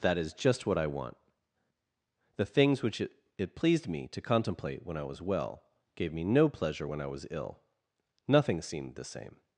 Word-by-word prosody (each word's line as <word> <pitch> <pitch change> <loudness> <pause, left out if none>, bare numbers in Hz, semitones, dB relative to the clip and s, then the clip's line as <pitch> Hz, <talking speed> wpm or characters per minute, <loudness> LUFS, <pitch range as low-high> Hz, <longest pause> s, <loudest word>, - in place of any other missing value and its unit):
"That 90 -1 +3
is 80 -2 -3
just 130 - +2
what 95 - +2
I 80 -2 +1
want. 70 -4 -6 1.2
The 105 - 0
things 140 +5 +5
which 115 -4 -1
it - - -5 0.2
it - - -4
pleased 165 -4 +3
me 75 -7 -5
to - - -8
contemplate 115 -11 -1
when 85 - -6
I 75 - -5
was 70 -1 -9
well, - - -3 0.3
gave 85 -2 -3
me 80 0 -4
no 140 - +7
pleasure 80 - -4
when 75 +1 -5
I 70 - -5
was 70 0 -8
ill. - - -7 0.7
Nothing 140 - +5
seemed 65 -5 -8
the - - -11
same." - - -12
85 Hz, 195 wpm, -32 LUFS, -, 1.2 s, no